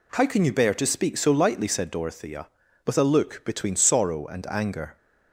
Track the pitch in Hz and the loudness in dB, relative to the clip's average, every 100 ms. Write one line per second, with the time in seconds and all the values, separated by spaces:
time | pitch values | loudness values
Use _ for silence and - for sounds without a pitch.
0 | _ - 269 226 165 117 113 98 131 - | _ 0 2 4 2 4 2 2 -2 0
1 | 165 - 151 143 190 - 107 - 85 87 | -2 2 2 4 2 0 -4 -2 -4 -6
2 | 82 - 80 73 - _ _ _ - 139 | -6 -8 -12 -12 -14 _ _ _ -2 2
3 | 139 147 - - - - 104 92 - 135 | 4 4 2 -6 -8 -4 -4 2 2 4
4 | 92 78 73 90 - 104 107 85 76 - | 0 -2 -8 -10 -6 -4 -4 -4 -10 -12
5 | _ _ _ | _ _ _